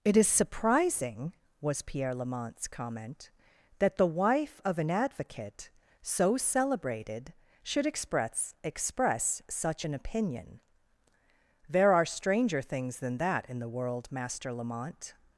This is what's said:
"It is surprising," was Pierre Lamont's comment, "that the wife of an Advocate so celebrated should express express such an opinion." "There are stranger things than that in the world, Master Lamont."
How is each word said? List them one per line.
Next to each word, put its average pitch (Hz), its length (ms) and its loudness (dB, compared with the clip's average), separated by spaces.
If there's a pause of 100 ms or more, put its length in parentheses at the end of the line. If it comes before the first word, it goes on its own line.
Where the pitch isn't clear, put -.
"It 208 140 6
is 220 100 8
surprising," 202 1040 2 (280)
was 147 220 -2
Pierre 131 320 -2
Lamont's 123 520 -6
comment, 117 640 -8 (480)
"that 196 200 2
the 185 100 6
wife 220 580 0
of 180 140 0
an 156 100 0
Advocate 175 800 -4 (320)
so 202 360 2
celebrated 135 960 -2 (260)
should - 240 0
express - 800 -2
express - 840 -2
such - 380 -4
an 151 100 -4
opinion." 131 680 -4 (1040)
"There 185 240 6
are 170 140 6
stranger 196 560 0
things 127 400 -6
than 123 160 -4
that 160 320 -2
in 123 100 -6
the 117 80 -6
world, 123 420 -6
Master 127 440 -8
Lamont." 117 600 -8 (240)